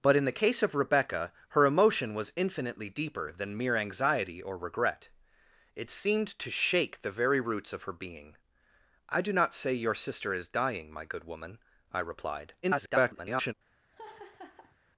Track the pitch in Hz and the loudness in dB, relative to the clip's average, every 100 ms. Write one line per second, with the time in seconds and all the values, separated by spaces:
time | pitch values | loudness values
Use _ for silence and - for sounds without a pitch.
0 | 143 143 135 - 214 254 220 143 135 143 | 6 6 4 2 2 4 0 2 4 4
1 | 131 85 85 _ _ 151 143 156 214 - | 4 -4 -4 _ _ 6 6 8 6 6
2 | 117 107 107 - 185 - 123 - 104 101 | -2 -4 -4 -2 -2 -2 -6 -6 -8 -6
3 | 151 - 78 87 101 104 127 113 104 95 | -6 -6 -8 -6 -6 -2 0 0 0 0
4 | 139 139 92 87 98 92 87 - 117 73 | 2 2 -2 -6 -8 -6 -6 0 0 0
5 | - - _ _ _ _ _ - 117 - | -18 -20 _ _ _ _ _ -10 -6 -2
6 | 202 214 208 - 123 - - 180 147 - | 0 0 -2 -6 -8 -2 2 2 0 -4
7 | 107 98 127 139 117 107 - 90 - 85 | -6 0 2 2 2 -4 -4 -8 -8 -10
8 | 90 80 73 - _ _ _ _ _ _ | -12 -12 -18 -20 _ _ _ _ _ _
9 | - 170 196 185 165 - 135 127 113 107 | -4 -2 0 2 2 2 -2 0 0 0
10 | - - 104 92 87 113 131 101 78 78 | -4 -4 -2 -4 -2 -2 0 -2 -8 -12
11 | 82 85 80 82 82 113 _ _ _ 90 | -8 -10 -8 -10 -10 -14 _ _ _ -4
12 | 85 80 80 73 76 - 180 143 - 131 | -4 -4 -6 -6 -10 -6 0 0 2 2
13 | 127 - 95 131 - - _ _ _ - | 2 0 -4 -2 -2 -6 _ _ _ -18
14 | 427 415 370 - 370 - - _ _ | -18 -16 -20 -18 -20 -20 -20 _ _